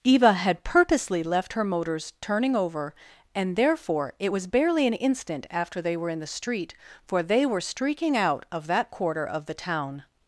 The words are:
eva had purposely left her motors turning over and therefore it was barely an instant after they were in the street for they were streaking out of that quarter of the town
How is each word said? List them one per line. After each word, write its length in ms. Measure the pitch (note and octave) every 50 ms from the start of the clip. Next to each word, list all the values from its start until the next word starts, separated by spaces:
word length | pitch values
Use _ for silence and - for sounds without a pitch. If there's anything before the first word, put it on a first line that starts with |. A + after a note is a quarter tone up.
| _
eva 300 | B3+ B3+ C4+ B3 A3+ G3
had 300 | F3+ F3+ G3 F3 - _
purposely 580 | - - F4 F4 - E4+ - - - F#3+ E3+
left 320 | D#3+ E3 F3 F3+ F#3 - -
her 100 | A3+ G#3+
motors 500 | G3 F#3+ E3+ E3 E3 D#3+ D#3 - - _ _
turning 340 | - - G#3 G#3+ B3 C4+ C4
over 380 | A3 F#3 E3+ E3 D3+ D3 D3 - - - - - _ _ _ _
and 200 | G3 F#3+ F#3 F3+
therefore 580 | G3+ B3 D4+ D#4+ D#4 - - E3 D3+ C#3+ B2+ -
it 160 | _ G3 G3
was 160 | G3+ G3 F#3
barely 400 | F3+ - B3+ D4+ E4+ E4+ D#4+ C#4
an 60 | A#3+ A3+
instant 520 | - - C4+ C4 - - - D#3+ C#3 - -
after 300 | - F3 F3 - - F3+
they 160 | E3 E3+ E3+
were 120 | E3 E3+ E3+
in 120 | E3 D#3+
the 60 | D#3
street 460 | - - - - A#3+ A#3+ G3+ E3 - - _ - - - - _
for 180 | - G3 F3+
they 240 | E3+ E3 G#3 B3+ C#4+
were 160 | C#4 A3 F3+
streaking 560 | - - - - B3+ C#4+ D4 - E4 D#4+ C#4
out 280 | A3+ F#3+ E3 C#3+ B2 - _
of 160 | - E3 D3+
that 240 | D#3 F3 G#3+ G#3+ _
quarter 360 | - - G3 E3 D#3 D#3+ D3+
of 180 | - - D#3 D3+
the 80 | - D#3
town 500 | - - F3+ E3+ D#3 C#3+ C#3 C#3 C#3+ - _ _ _ _